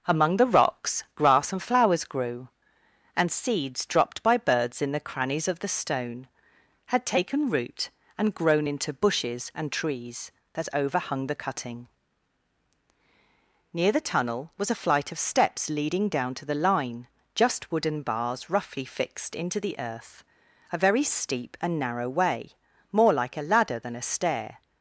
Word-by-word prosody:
Among 165 +1 +4
the 245 - +7
rocks, - - +4
grass - - +5
and 190 - -3
flowers 220 -6 +4
grew, 125 -2 -5 0.7
and 175 -1 +2
seeds 145 - -2
dropped - - +1
by 235 +2 +6
birds 120 - +1
in 140 -1 0
the 150 - -1
crannies 140 +4 -3
of 180 -2 -1
the 200 - -5
stone 125 -6 -3 0.6
had 250 -1 0
taken 275 +10 +1
root - - -2 0.3
and 215 -2 +1
grown 155 -2 +3
into 145 +1 -3
bushes 125 -8 0
and 150 -2 -5
trees 120 -6 -4 0.2
that 165 - -4
overhung 140 -1 -1
the 150 - -2
cutting. 120 -4 -8 1.8
Near 175 +4 +3
the 300 +6 -1
tunnel 125 +6 -1
was 200 - -1
a 235 - -1
flight 145 +2 +2
of 165 - -9
steps - - +2
leading 155 +7 0
down 130 -6 -2
to 150 - -11
the 150 0 -2
line 140 -8 +1 0.3
just 240 -4 +2
wooden 155 -2 -2
bars 120 +3 -3
roughly 185 -8 -2
fixed - - -6
into 175 +5 -3
the 205 -1 -5
earth 115 -1 -9 0.5
a - - 0
very 195 - +4
steep 130 - -2
and 170 -1 -1
narrow 120 -2 -3
way, 180 +6 0 0.4
more 220 +1 +7
like 125 +5 -2
a 150 -1 -5
ladder 215 - +4
than 120 0 -9
a 120 - -10
stair. - - -2
150 Hz, 155 wpm, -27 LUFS, 125-190 Hz, 1.8 s, the